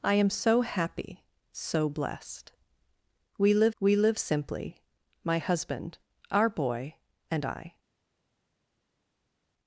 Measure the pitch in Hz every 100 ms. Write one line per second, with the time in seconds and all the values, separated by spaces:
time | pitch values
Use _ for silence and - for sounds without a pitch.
0 | 202 202 202 - 226 233 233 - 170 -
1 | - 175 _ _ _ - - 160 151 147
2 | 143 - - - - _ _ _ _ _
3 | _ _ _ - 202 208 220 - 196 202
4 | 214 214 - 147 147 80 - - _ _
5 | _ _ 170 165 - 170 - 131 170 -
6 | _ _ _ 202 226 202 131 120 139 _
7 | _ _ _ 160 104 - 170 _ _ _
8 | _ _ _ _ _ _ _ _ _ _
9 | _ _ _ _ _ _